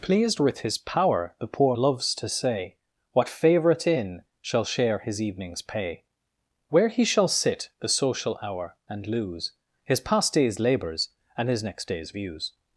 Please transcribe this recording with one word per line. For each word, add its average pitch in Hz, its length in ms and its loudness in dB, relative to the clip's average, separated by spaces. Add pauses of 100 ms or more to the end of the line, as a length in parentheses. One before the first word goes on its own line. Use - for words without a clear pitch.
Pleased 214 380 2
with 139 220 2
his 113 180 -4
power, 117 600 0
the - 60 -6
poor 127 320 2
loves 123 400 0
to - 140 -6
say 101 480 -2 (360)
What - 160 2
favourite 165 580 4
Inn 104 360 -2 (180)
shall 117 240 0
share 110 360 0
his 104 200 -6
evening's 95 400 -6
pay; 87 440 -6 (680)
Where 185 180 4
he 233 160 2
shall 202 240 4
sit - 400 -2 (120)
the - 100 -6
social 120 520 -2
hour, 92 360 -8 (100)
and 104 180 -8
lose 101 460 -4 (320)
His 131 160 2
past - 320 0
day's 123 260 2
labours 110 520 0 (260)
and 143 140 -2
his 117 120 0
next 104 240 -8
day's 82 260 -6
views. 92 420 -8 (220)